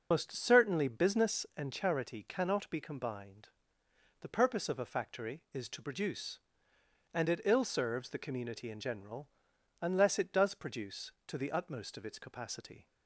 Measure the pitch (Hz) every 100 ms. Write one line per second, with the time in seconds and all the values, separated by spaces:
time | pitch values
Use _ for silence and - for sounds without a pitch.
0 | _ 165 - - - 247 220 170 139 110
1 | 185 208 226 - - - 143 - 190 147
2 | 120 110 98 - 180 202 - 160 - 139
3 | 120 104 101 101 - _ _ _ _ _
4 | _ _ - - 247 247 - 123 120 131
5 | 117 - 113 151 _ 139 120 - 143 127
6 | 202 113 - - _ _ _ _ _ _
7 | _ 165 160 170 196 247 247 - 120 123
8 | - 147 - 127 120 113 120 107 131 110
9 | 98 120 143 _ _ _ _ _ 170 185
10 | 202 - 180 190 196 - 143 117 101 -
11 | - _ - 143 139 165 - 127 98 -
12 | 95 - - 123 117 - - - _ _